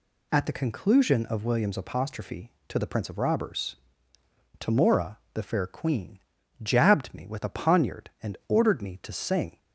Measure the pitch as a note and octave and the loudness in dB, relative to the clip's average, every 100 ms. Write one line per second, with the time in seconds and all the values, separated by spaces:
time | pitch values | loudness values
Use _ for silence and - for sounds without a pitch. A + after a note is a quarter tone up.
0 | _ _ _ D3 C#3+ - B2+ - F#3+ C4 | _ _ _ 0 0 -2 -4 0 4 6
1 | B3+ B2 A2+ A2 A2 A#2 G#2+ G2+ - B2+ | 6 2 2 -2 0 0 0 -2 -4 -2
2 | C#3 - - F2 A2+ _ _ B2+ - A2+ | -2 -6 -10 -10 -12 _ _ -4 -2 -4
3 | F#2+ F#2+ C3 D3 E2 - - - _ _ | -4 -2 -2 0 -4 -6 -10 -12 _ _
4 | _ _ _ _ _ - - A2+ G3 D3 | _ _ _ _ _ -8 -2 2 4 2
5 | E2+ G#2+ _ - - G#2+ F#2 - D#3+ C3 | -2 -10 _ -10 -4 -4 -4 -4 -2 -2
6 | F2 G2+ _ _ _ _ G#2+ A#2+ D#3+ F#3+ | -4 -16 _ _ _ _ 0 4 6 4
7 | - - G2 G#2+ A#2 - - F3 A2 - | 2 -14 -10 -6 -6 -2 2 4 2 -4
8 | - _ G#2+ - _ G#3+ A3+ D3 G2 F2+ | -16 _ -8 -8 _ 2 4 0 -4 -10
9 | - - - F#3 F2 _ _ | -12 -10 -2 -2 -2 _ _